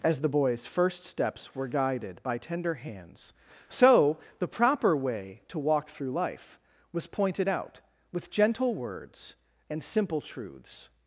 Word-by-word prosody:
As 160 Hz, -4 st, +2 dB
the 155 Hz, -, +2 dB
boy's 130 Hz, -4 st, +1 dB
first 180 Hz, 0 st, 0 dB
steps -, -, -4 dB
were 135 Hz, 0 st, -4 dB
guided 130 Hz, -7 st, -2 dB
by 120 Hz, -2 st, -2 dB
tender 170 Hz, +6 st, -3 dB
hands, 110 Hz, -, -13 dB, 0.3 s
so 200 Hz, -, +7 dB, 0.2 s
the 180 Hz, -, -2 dB
proper 240 Hz, -, +4 dB
way 110 Hz, -7 st, -4 dB
to 170 Hz, -, -9 dB
walk 150 Hz, 0 st, +1 dB
through 135 Hz, -4 st, -6 dB
life -, -, -5 dB, 0.3 s
was 170 Hz, -, -4 dB
pointed 195 Hz, -1 st, 0 dB
out 195 Hz, -, -2 dB, 0.3 s
with 175 Hz, -, -6 dB
gentle 230 Hz, +3 st, +3 dB
words 120 Hz, -, -9 dB, 0.4 s
and 155 Hz, +1 st, -5 dB
simple 185 Hz, -9 st, 0 dB
truths. 90 Hz, -, -12 dB
150 Hz, 145 wpm, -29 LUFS, 130-180 Hz, 0.4 s, so